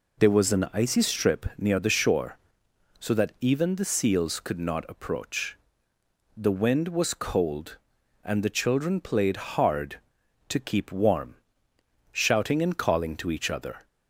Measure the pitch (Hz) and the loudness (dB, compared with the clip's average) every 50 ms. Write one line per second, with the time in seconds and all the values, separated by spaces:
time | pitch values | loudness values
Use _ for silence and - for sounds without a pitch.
0 | _ _ _ _ 110 104 101 104 98 95 104 92 90 - - 104 117 127 - 233 | _ _ _ _ 6 6 8 6 4 4 2 0 0 0 -2 -2 -2 0 2 0
1 | 226 - - - - 98 78 - - - - - 98 104 101 92 90 107 - - | 0 0 -2 2 2 2 2 2 -4 -10 -8 -2 0 0 0 2 0 0 0 2
2 | - 127 87 73 62 60 - _ _ _ _ _ _ _ _ _ _ _ _ _ | 2 2 2 2 -2 -6 -14 _ _ _ _ _ _ _ _ _ _ _ _ _
3 | - - 117 107 104 101 _ _ - 127 139 135 165 175 190 185 202 - - - | -4 -2 0 0 0 -2 _ _ 0 0 2 2 0 -2 -2 -4 -4 -4 -2 0
4 | - 117 95 90 85 80 - - _ - - 85 85 85 80 80 - - - _ | 2 2 2 2 0 -2 -4 -8 _ -4 -2 -2 0 -2 -4 -4 -6 -10 -16 _
5 | - - - 60 - _ - - - - - _ _ _ _ _ _ _ _ _ | -6 -6 -6 -6 -6 _ -6 -6 -6 -6 -10 _ _ _ _ _ _ _ _ _
6 | _ _ _ _ _ _ _ 113 104 107 98 92 107 117 131 147 165 180 170 170 | _ _ _ _ _ _ _ 0 0 0 2 2 2 2 2 2 0 -2 -2 -2
7 | 170 - - _ - - - 98 90 78 73 76 80 - - _ _ _ _ _ | -2 -2 -4 _ -8 0 0 2 2 2 -2 -6 -10 -14 -18 _ _ _ _ _
8 | _ _ _ _ _ - 104 104 98 104 - - - 123 127 139 151 170 190 180 | _ _ _ _ _ -4 -2 -2 -2 -2 -4 -2 0 0 0 0 0 -2 -4 -4
9 | - - - 107 98 95 95 - - - - - 139 98 76 73 71 71 - - | -4 -2 0 2 2 2 0 -2 -8 -6 0 2 2 2 2 0 -6 -8 -12 -18
10 | _ _ _ _ _ _ _ _ _ _ - 139 - - - 101 - - - 95 | _ _ _ _ _ _ _ _ _ _ -6 -6 -4 0 -2 -2 -2 -2 -2 2
11 | 104 107 92 73 65 62 - _ _ _ _ _ _ _ _ _ _ _ _ _ | 2 2 2 2 -4 -10 -16 _ _ _ _ _ _ _ _ _ _ _ _ _
12 | _ _ _ - - - 120 107 104 - 143 156 165 180 175 - - - 85 82 | _ _ _ -2 2 2 2 2 2 0 0 0 0 -2 -2 0 2 2 2 2
13 | 82 80 78 - - 87 82 76 - - 78 65 - 64 - - - _ _ _ | 0 -4 -6 -4 -4 -4 -4 -2 -4 -4 -6 -6 -6 -10 -12 -12 -20 _ _ _
14 | _ | _